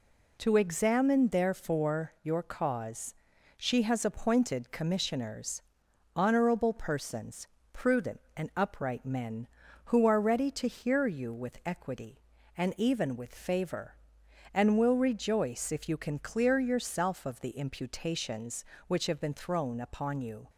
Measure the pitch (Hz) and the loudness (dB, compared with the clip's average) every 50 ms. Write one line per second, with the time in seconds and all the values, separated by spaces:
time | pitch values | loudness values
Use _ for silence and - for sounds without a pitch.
0 | _ _ _ _ _ _ _ - - 226 214 214 208 175 165 - 214 220 233 247 | _ _ _ _ _ _ _ -2 2 4 6 6 4 4 0 0 2 4 4 4
1 | 269 269 277 269 262 208 190 180 180 190 185 - - - 165 156 151 151 151 156 | 4 6 6 6 4 4 4 4 2 2 0 -2 -2 -2 0 2 2 2 0 0
2 | 160 156 _ _ _ 151 160 170 170 _ - - 175 147 123 117 113 110 113 - | -2 -6 _ _ _ -2 -2 -2 -2 _ -6 -2 -2 -2 0 -2 -6 -8 -8 -10
3 | - - - - _ _ _ _ _ _ _ _ - - 247 247 220 214 240 220 | -12 -12 -14 -18 _ _ _ _ _ _ _ _ -2 2 2 2 4 2 0 0
4 | - 208 - - - 233 226 254 240 - 135 127 120 - - - 156 165 185 185 | 0 -2 -4 -2 0 2 4 4 2 2 -2 -6 -6 -8 -6 -4 -2 0 0 0
5 | - - 170 131 117 110 110 120 - - - - _ _ _ _ _ _ _ _ | -2 -2 -4 -4 -4 -6 -8 -10 -10 -10 -10 -10 _ _ _ _ _ _ _ _
6 | _ _ _ - 185 214 226 233 233 233 233 220 233 226 220 - - - 151 139 | _ _ _ 0 2 4 4 4 6 4 4 4 2 0 0 -2 -2 -2 -2 -2
7 | - - - 113 107 113 - - - _ _ _ _ _ - - - 247 254 247 | -2 -6 -8 -8 -8 -10 -12 -14 -16 _ _ _ _ _ -16 0 2 4 4 4
8 | 175 113 - - _ _ _ - 156 - _ 180 202 - - - 143 131 123 120 | 2 -2 -8 -8 _ _ _ -8 -8 -6 _ -2 -2 -2 -2 -4 -4 -4 -4 -4
9 | - 131 131 127 120 113 110 113 120 - _ - - - - - _ - 233 240 | -4 -4 -4 -4 -4 -4 -6 -8 -10 -12 _ -20 -20 -20 -20 -20 _ 2 2 4
10 | 226 226 214 214 208 220 233 240 277 277 - - - 233 - - - 240 262 285 | 6 6 4 4 4 2 2 2 0 -2 -2 -4 -6 -6 -6 -4 -2 0 2 2
11 | 277 233 165 135 127 117 117 117 123 120 - - - 170 180 - - - 127 - | 2 0 -2 -4 -6 -6 -6 -6 -8 -10 -10 -8 -6 -6 -6 -6 -6 -8 -8 -8
12 | 117 110 110 _ _ _ _ _ _ - _ - 180 190 - - 220 247 269 220 | -10 -16 -16 _ _ _ _ _ _ -16 _ -2 -2 -2 0 2 2 2 2 2
13 | 175 139 127 117 123 - - - - - 180 185 185 165 - 107 104 - - - | 0 -2 -2 -6 -8 -12 -14 -10 -2 -2 0 0 0 -2 -6 -8 -8 -12 -18 -20
14 | - _ _ _ _ _ - - - - - 190 208 214 214 220 233 240 254 247 | -20 _ _ _ _ _ -20 -20 -20 -2 2 4 4 6 6 6 6 4 4 4
15 | 254 262 233 196 - 208 220 220 165 123 117 - - - 160 147 - - 156 151 | 2 2 0 0 -2 0 2 2 0 -2 -2 -6 -6 -4 -4 -4 -2 -4 -4 -2
16 | - 156 147 147 - - - 220 240 247 262 269 262 240 247 240 - - - - | -2 -4 -4 -4 -8 -6 0 2 4 4 4 2 2 0 0 -2 -2 -4 -2 0
17 | 175 190 180 - - 135 120 - - 127 - - 143 135 - - 131 120 - - | 0 0 -2 -4 -8 -8 -8 -6 -8 -8 -6 -4 -6 -6 -4 -6 -8 -8 -8 -6
18 | - 165 170 - - - 113 110 113 120 - - - - - - - - 180 170 | -4 -4 -4 -4 -4 -6 -6 -8 -8 -10 -10 -12 -12 -14 -20 -20 -4 -2 -2 0
19 | - - 165 143 - 151 143 - - - 180 170 147 123 120 120 120 - - - | 0 -2 -2 -2 -2 -4 -4 -6 -4 -2 -2 0 0 -2 -2 -4 -6 -8 -6 -4
20 | 143 143 143 139 127 113 110 - 123 - _ | -4 -2 -2 -4 -4 -6 -8 -10 -14 -18 _